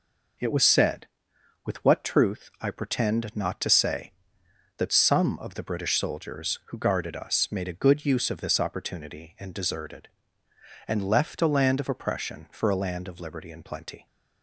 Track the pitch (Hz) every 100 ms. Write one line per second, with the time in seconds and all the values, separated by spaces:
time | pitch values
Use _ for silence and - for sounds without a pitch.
0 | _ _ _ _ 120 139 - - 98 -
1 | - _ _ _ _ _ - - 131 156
2 | - 151 107 107 - _ 107 - 107 -
3 | 110 113 110 110 92 - 107 - 87 76
4 | - _ _ _ _ _ _ - - -
5 | - 147 170 87 110 - - 85 85 -
6 | 87 76 - 69 80 - - 113 110 92
7 | 85 78 - - - 101 90 85 139 147
8 | 143 131 - 90 90 - 85 92 - 87
9 | 76 76 82 - 95 90 90 80 78 73
10 | - _ _ _ _ _ - - - 110
11 | 98 113 156 - 160 143 135 131 135 127
12 | - - - - 76 - 107 95 95 90
13 | 90 85 82 80 85 80 - 80 80 -
14 | _ _ _ _